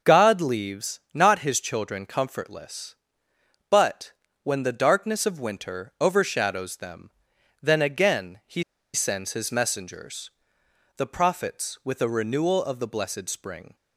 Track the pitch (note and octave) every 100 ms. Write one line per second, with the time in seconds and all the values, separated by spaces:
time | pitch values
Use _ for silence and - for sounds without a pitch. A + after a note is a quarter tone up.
0 | - E3 G#3+ G3 D3+ A2+ G2+ G2 - -
1 | _ D3 F#3+ G3+ C#3+ A#2+ - A#2 G#2 G2
2 | G2 - C3+ - F#2+ F2+ D#2 - - _
3 | _ _ _ _ _ _ _ G3+ C#3 -
4 | - _ _ _ - C#3 B2+ A#2+ C3+ G3
5 | A3 G#3+ G#3+ E3+ A#2 G2+ - F#2 G2+ _
6 | F3 F#3+ F#3 - G2+ F#2+ F#2 - F#2 E2+
7 | F2+ _ _ _ _ _ C#3 D#3 C#3+ C#3
8 | G3 B2+ F#2 F#2 _ B2 - _ _ -
9 | - G2 F#2+ A2+ G#2+ A#2 A#2 G#2 F2+ F2
10 | - - - _ _ _ _ _ _ -
11 | C3+ - F3+ F3 G#2 - - - C3 C3
12 | A#2+ A#2 A2 C#3 E3+ F#3+ C3+ B2+ A#2 A2
13 | F#2+ - F#2+ - G2+ E2+ - - _